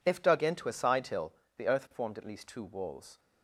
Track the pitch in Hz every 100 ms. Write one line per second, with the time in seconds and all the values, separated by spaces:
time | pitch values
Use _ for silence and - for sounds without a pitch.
0 | 180 180 180 156 151 175 127 - 127 127
1 | 120 98 80 _ _ - 113 135 - -
2 | 113 107 104 104 - 127 95 95 90 69
3 | - - _ _